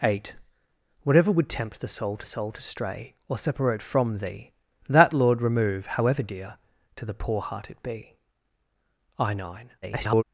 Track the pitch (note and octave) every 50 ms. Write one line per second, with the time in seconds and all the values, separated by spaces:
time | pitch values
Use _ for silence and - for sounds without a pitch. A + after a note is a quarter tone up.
0 | - A2+ G2+ G2 - - - - - _ _ _ _ _ _ _ _ _ _ _
1 | _ C#3+ C#3 E3 E3 G#3 F#3+ E3 D3+ - - - A#2 A2 - - - A2+ - -
2 | A2+ G2+ G#2 - - - - A#2+ G#2+ G#2+ A2 - - - - - A#2 F#2+ F#2+ G#2
3 | A#2 - _ _ _ - C3+ A2 - D#3 C3+ - C3+ B2 A2+ G#2 - - - C3+
4 | B2 A#2 G#2+ G2 G2 F2+ F#2+ G#2 A2+ - _ _ _ _ _ _ _ - C3+ D#3
5 | E3+ - - C#3 B2+ A#2+ A#2+ A#2 A#2+ A#2 A#2 A#2 A2 G#2 G2 F#2+ F#2 - - -
6 | A#2 A#2+ C#3 C#3 A2+ F#2+ G2+ F#2 F#2+ F#2+ G#2+ _ _ _ _ _ _ _ _ -
7 | B2 G#2+ G2+ - - - A2 G2+ - - G#2+ G#2 - - - _ - B2+ A2+ G#2+
8 | - - _ _ _ _ _ _ _ _ _ _ _ _ _ _ _ _ _ _
9 | _ _ _ - B2+ G#2 G#2 G2 F#2+ F2 F2 G2+ A#2+ B2 - _ - F#2+ G#2 G2+
10 | - G#2+ A2 A2+ A2 _